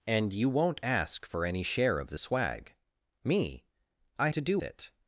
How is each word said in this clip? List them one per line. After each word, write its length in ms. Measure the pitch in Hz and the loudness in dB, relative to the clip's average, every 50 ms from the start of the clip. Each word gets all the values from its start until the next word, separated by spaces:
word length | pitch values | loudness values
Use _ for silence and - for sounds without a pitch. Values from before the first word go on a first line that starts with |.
| _ | _
"And 260 | 113 113 110 107 104 95 | 2 2 2 2 2 0
you 160 | 104 120 135 | 2 2 2
won't 300 | 127 143 165 180 160 - - | 4 2 2 2 0 -2 -2
ask 420 | 123 127 101 80 - - - - | 0 0 0 0 -2 -4 -6 -6
for 200 | - - 85 85 | -6 -2 -2 0
any 180 | 87 90 92 87 | 0 0 0 -2
share 360 | - - - 123 127 92 73 | 0 2 2 4 4 4 2
of 100 | 67 64 | -2 -2
the 100 | - | -2
swag?" 580 | 73 - - 127 131 120 69 58 55 - - _ _ _ _ _ _ _ _ _ _ _ | -2 0 0 0 0 0 -2 -2 -6 -10 -18 _ _ _ _ _ _ _ _ _ _ _
"Me? 420 | 120 170 202 135 76 65 - _ _ _ _ _ _ _ _ _ _ _ | 0 2 2 0 -2 -6 -12 _ _ _ _ _ _ _ _ _ _ _
I 120 | - 139 151 | -2 0 0
to 100 | 147 156 | 0 0
do 180 | 143 170 196 190 | 0 2 0 0
it." 300 | - - - - - - _ _ _ | 0 -4 -10 -12 -14 -14 _ _ _